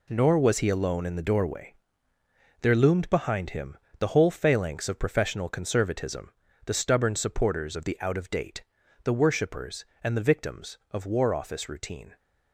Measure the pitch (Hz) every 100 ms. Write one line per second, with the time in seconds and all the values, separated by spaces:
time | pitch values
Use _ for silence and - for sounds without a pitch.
0 | _ 113 135 165 127 104 107 95 92 87
1 | 87 87 85 107 87 - - _ _ _
2 | _ _ _ _ _ _ 117 117 135 175
3 | 170 170 - 107 87 78 67 - _ -
4 | 104 147 165 - 156 123 87 76 - 95
5 | 98 - 101 107 87 - 90 120 95 82
6 | 76 65 50 _ _ _ - 107 - 123
7 | 117 104 107 - 104 82 78 82 87 -
8 | 95 92 90 92 - - _ _ _ _
9 | - 120 156 - 98 - 64 - - _
10 | 117 117 113 156 76 57 - - _ 101
11 | 95 117 123 78 - 78 - 73 - 82
12 | 52 - _ _ _